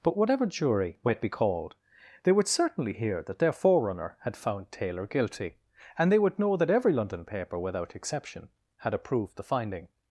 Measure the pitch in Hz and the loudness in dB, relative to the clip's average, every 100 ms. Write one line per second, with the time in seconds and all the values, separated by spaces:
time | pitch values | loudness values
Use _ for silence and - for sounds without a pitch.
0 | 170 196 214 262 233 - 147 104 90 - | 0 2 2 2 0 0 2 2 0 0
1 | 120 110 107 - 107 85 80 - _ _ | 0 0 -2 0 0 0 -6 -14 _ _
2 | - - 185 196 196 - 339 - 113 92 | -20 -2 2 4 2 2 0 0 -4 -2
3 | 110 90 80 95 165 - 190 175 107 87 | -2 -2 -4 0 0 4 4 4 2 -4
4 | 82 - 127 - 117 101 95 - 95 90 | -8 -6 -8 -4 -4 -4 -10 -6 -6 -4
5 | 98 147 113 - 90 _ _ _ - - | -4 -2 -2 -4 -10 _ _ _ -14 0
6 | 170 214 202 190 202 190 165 220 247 135 | 4 6 4 2 0 2 2 4 4 2
7 | 104 87 82 104 90 87 92 90 85 - | 0 -6 -8 -8 -6 -4 -4 -4 -6 -8
8 | - 147 - - - _ _ _ 120 104 | -8 -8 -8 -16 -16 _ _ _ -4 -4
9 | - 127 101 - - 135 107 92 90 _ | 0 0 0 -8 -4 -4 -2 -8 -10 _
10 | _ | _